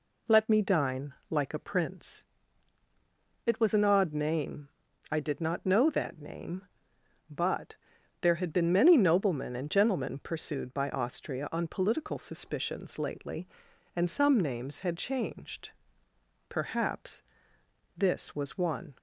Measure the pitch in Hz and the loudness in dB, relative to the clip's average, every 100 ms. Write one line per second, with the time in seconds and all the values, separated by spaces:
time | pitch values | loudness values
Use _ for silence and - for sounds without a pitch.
0 | _ _ - 220 214 214 202 175 135 131 | _ _ 2 4 4 2 4 2 0 -2
1 | 143 - _ 156 139 147 - 185 160 180 | -8 -14 _ -2 -2 -6 -2 -2 -2 -6
2 | - - _ _ _ _ _ _ _ _ | -14 -16 _ _ _ _ _ _ _ _
3 | _ _ _ _ - 226 220 208 208 196 | _ _ _ _ -2 2 2 4 4 4
4 | 180 151 151 160 - 143 143 _ _ _ | 4 0 0 0 -2 -8 -12 _ _ _
5 | - 156 151 139 165 175 185 196 294 - | -4 -2 0 -2 -2 -2 2 4 4 2
6 | 123 - 147 76 - 185 - _ _ _ | -4 -8 -12 -10 -6 -8 -10 _ _ _
7 | _ _ _ 147 180 160 156 - _ _ | _ _ _ -2 -2 -2 -8 -20 _ _
8 | _ _ 175 165 175 170 170 185 294 311 | _ _ 0 2 0 2 4 6 6 8
9 | 180 175 202 147 123 123 147 196 226 170 | 6 4 2 0 -2 -4 0 2 2 2
10 | 135 135 - 160 - 143 131 139 139 135 | -2 -6 -6 -6 -4 -4 -4 -4 -2 -2
11 | 123 - - 131 143 165 170 - 185 277 | -4 -4 -6 -6 -4 -4 -4 0 0 0
12 | - 139 - 165 - 139 - - - - | -4 -8 -6 -10 -6 -4 -4 -6 -8 -6
13 | 147 - - 160 180 - _ _ _ - | -6 -6 -8 -8 -8 -18 _ _ _ -2
14 | 175 - 285 254 156 120 131 - 185 170 | -2 2 4 4 2 -2 -6 -4 -4 -4
15 | - 262 190 - - - - _ _ _ | -4 -2 -2 -6 -14 -14 -16 _ _ _
16 | _ _ _ _ _ 165 147 233 202 - | _ _ _ _ _ -4 -2 -2 -2 -2
17 | - - _ _ _ _ _ _ _ - | -8 -10 _ _ _ _ _ _ _ -2
18 | 190 139 - 147 143 - 175 123 151 - | 0 0 -4 -4 -4 -2 -2 -2 -8 -14